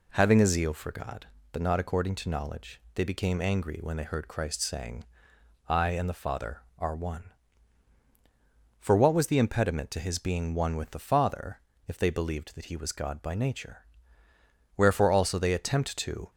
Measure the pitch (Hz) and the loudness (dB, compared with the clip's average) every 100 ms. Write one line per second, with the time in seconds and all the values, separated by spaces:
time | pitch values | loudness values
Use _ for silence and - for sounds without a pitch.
0 | _ - 101 110 101 87 80 76 - - | _ 4 8 8 8 4 0 -4 -10 -10
1 | - - - - - 80 87 87 90 92 | -12 -12 -16 -20 -12 -4 0 0 0 0
2 | 90 95 90 76 73 80 - - - - | 0 -4 -4 -4 -4 -10 -14 -20 -10 -4
3 | 92 95 92 90 92 98 82 80 80 78 | -4 0 0 0 0 0 -2 -6 -4 -4
4 | 76 80 73 - 78 - - 71 58 57 | -4 -6 -6 -6 -6 -4 -6 -6 -8 -12
5 | - _ _ _ _ _ - 85 85 87 | -16 _ _ _ _ _ 0 2 2 0
6 | 90 87 - 65 57 67 _ _ 82 78 | -2 -4 -4 -4 -6 -10 _ _ -6 -4
7 | 87 82 87 _ _ _ _ _ _ _ | -6 -8 -12 _ _ _ _ _ _ _
8 | _ _ _ _ _ _ _ _ - 101 | _ _ _ _ _ _ _ _ 4 6
9 | 139 165 147 143 113 117 101 82 - 82 | 6 4 2 2 2 2 0 0 -6 -6
10 | 90 85 92 87 85 82 82 80 76 80 | -4 -4 -2 -2 -2 0 0 -2 -6 -10
11 | - 139 131 - - - _ _ - - | 0 2 2 -2 -12 -14 _ _ -14 0
12 | 92 85 82 78 - - - 82 76 - | 0 0 -2 -4 -8 -16 -10 -8 -8 -6
13 | 73 76 82 90 131 - - - - - | -6 -6 -6 -2 -2 -4 -12 -18 -20 -20
14 | _ _ _ _ _ _ _ - 101 - | _ _ _ _ _ _ _ 4 4 6
15 | 101 98 95 90 90 90 - 139 139 - | 4 4 2 0 0 0 0 -2 -2 -6
16 | - - - | -8 -8 -10